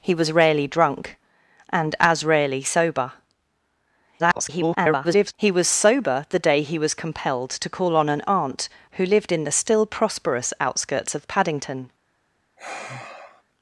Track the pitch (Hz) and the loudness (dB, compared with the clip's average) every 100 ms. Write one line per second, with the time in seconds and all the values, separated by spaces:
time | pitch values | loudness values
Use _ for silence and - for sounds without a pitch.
0 | - 165 156 160 160 151 143 165 156 - | -2 0 2 4 4 4 0 2 2 0
1 | - - _ _ _ _ - 180 156 - | -12 -18 _ _ _ _ -4 -2 -2 2
2 | 170 160 151 156 143 135 135 175 165 139 | 2 2 2 2 2 -2 -2 0 0 -2
3 | 127 - _ _ _ _ _ _ _ _ | -6 -10 _ _ _ _ _ _ _ _
4 | _ _ 170 - - 156 165 170 170 135 | _ _ 0 0 -4 -2 0 2 2 2
5 | 156 202 196 - 208 180 170 - 214 269 | 2 2 0 0 2 2 0 4 4 4
6 | 202 131 147 180 165 147 147 165 151 - | 0 -4 -2 0 2 2 0 -2 -2 -4
7 | 165 - 165 127 127 - 175 - 180 160 | -8 -6 -4 -4 -6 -8 -8 -2 2 4
8 | 151 147 - 190 139 127 - - _ - | 2 0 0 0 -2 -6 -12 -14 _ -4
9 | 185 208 - 170 147 - - 220 214 - | 2 2 2 -2 0 -2 0 0 0 0
10 | 214 - - 123 - - 131 - - 131 | -2 0 -2 -2 -4 -2 -4 -2 -4 -4
11 | - 147 - 196 180 147 - 131 127 _ | -4 -10 -4 -2 0 -2 -6 -10 -12 _
12 | _ _ _ _ _ _ - - - 127 | _ _ _ _ _ _ -16 -14 -14 -16
13 | - - - _ _ _ | -16 -18 -20 _ _ _